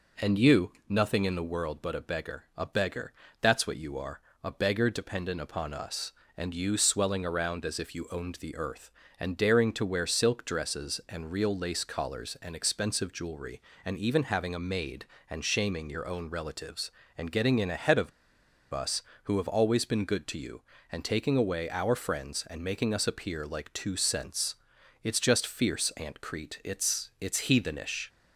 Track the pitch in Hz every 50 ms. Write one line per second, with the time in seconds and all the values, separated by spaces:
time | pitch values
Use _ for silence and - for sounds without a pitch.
0 | _ _ _ - 107 101 101 98 120 143 143 98 87 - - - _ _ 98 107
1 | 104 - - 104 98 95 90 87 85 82 85 85 85 78 76 - - 85 78 73
2 | 71 - 85 80 76 - 71 67 - _ _ - 82 - _ 107 98 90 - 123
3 | - - _ - - - _ _ - 113 113 - - - 76 - 78 73 69 67
4 | 69 69 73 - _ _ _ _ - 90 - _ 98 98 104 104 117 120 107 -
5 | 90 - - 92 90 92 90 82 - - - 92 80 76 73 - - - - -
6 | - - _ _ _ _ _ - - 92 87 85 90 98 104 101 - - - 101
7 | 101 95 98 95 90 87 85 87 85 85 87 87 80 80 - - 82 - - 82
8 | 80 - 92 87 87 87 85 - - 80 - - 80 69 - - - - _ -
9 | - - - - - 92 90 - 104 104 113 117 113 113 104 - 110 92 92 87
10 | 85 - - - 117 117 120 - - - 85 80 76 - - 73 71 71 - -
11 | - - - 82 80 80 87 98 104 104 101 92 90 87 82 - - - - -
12 | 71 67 67 60 58 - - - - 87 82 80 - - - - 104 107 - -
13 | 101 87 - - 85 85 80 71 67 62 - - _ - - - - - 95 87
14 | 101 117 127 156 139 - 104 92 87 87 87 85 87 92 95 92 80 67 64 65
15 | - _ - - _ _ 80 80 78 - - 113 104 101 92 80 78 76 71 80
16 | - - 90 87 85 78 85 85 80 78 - - - - - - - - _ -
17 | - _ _ - 85 82 82 110 113 131 131 117 101 90 85 - - - 151 127
18 | 87 - _ _ _ _ _ _ _ _ _ _ _ _ - 67 65 - - -
19 | - - - - _ - 101 98 87 - - 110 110 107 120 120 - - 113 107
20 | 101 - 104 87 76 - - - - - - - _ _ - - - _ - 85
21 | - - 107 110 - 147 139 131 117 95 87 82 85 80 90 90 92 110 123 -
22 | - - 85 71 69 71 71 - - - 82 80 85 92 101 - 123 110 107 101
23 | - - - - - 101 85 78 73 73 78 78 73 - _ - - 101 92 -
24 | - - - 80 - - - - - - - _ _ _ _ _ - - _ _
25 | - 113 - - - 131 120 - - - - - 131 95 76 - - - - -
26 | 82 73 - - - - - 78 76 - - - - - 98 - - - - -
27 | - - _ _ - 92 - - - - 135 123 - 85 76 69 - - - -
28 | - - _ _ _ _ _